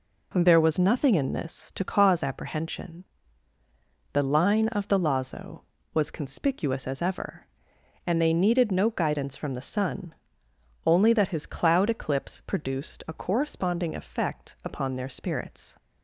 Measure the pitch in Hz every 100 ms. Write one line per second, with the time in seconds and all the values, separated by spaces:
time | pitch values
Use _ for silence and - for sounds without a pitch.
0 | _ _ _ 185 175 165 160 160 180 165
1 | 277 185 135 147 - - - - 190 -
2 | 202 175 139 - 143 156 160 - - 165
3 | - _ _ _ _ _ _ _ _ _
4 | _ - 135 151 190 214 220 208 - 196
5 | 165 131 131 - - - _ _ _ 160
6 | 151 - 143 - 277 269 143 135 131 139
7 | 175 - - - _ _ _ _ _ _
8 | - 170 165 165 196 240 226 185 214 -
9 | 160 151 139 - 143 127 - - 185 127
10 | 156 _ _ _ _ _ _ _ - 175
11 | 214 226 190 156 - - 165 170 202 226
12 | - 139 - - - 180 135 135 - -
13 | - - - 220 294 - 180 175 170 -
14 | - - 165 - - - - - 135 131
15 | 135 - 180 147 - - - - _ _